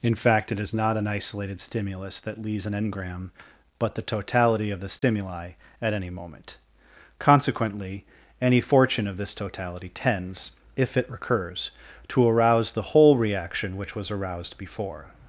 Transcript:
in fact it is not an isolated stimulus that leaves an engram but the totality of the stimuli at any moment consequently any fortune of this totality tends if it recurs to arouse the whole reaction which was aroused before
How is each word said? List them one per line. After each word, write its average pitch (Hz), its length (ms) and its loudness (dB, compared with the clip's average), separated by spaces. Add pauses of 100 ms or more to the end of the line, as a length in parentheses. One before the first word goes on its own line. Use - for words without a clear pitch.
in 113 120 2
fact 107 360 2
it 107 80 -2
is 104 140 -4
not 110 240 0
an 104 100 -2
isolated 101 520 -6
stimulus 98 600 -6
that 110 200 -10
leaves 107 240 -4
an 104 80 -2
engram 95 560 -6 (480)
but - 180 0
the - 60 -4
totality 110 720 2
of 95 80 -6
the 95 100 -10
stimuli 95 600 -2 (320)
at 110 120 0
any 95 160 -6
moment 87 460 -14 (640)
consequently 101 840 2 (380)
any 127 200 6
fortune 127 460 4
of 95 120 -6
this 101 160 -6
totality 90 600 -8
tends 92 580 -2 (240)
if 131 200 0
it 127 140 0
recurs 98 600 -4 (380)
to 127 180 4
arouse 117 460 4
the 107 100 -4
whole 151 360 6
reaction 98 580 -4
which 98 180 -8
was 101 160 -8
aroused 92 460 -6
before 87 580 -10 (160)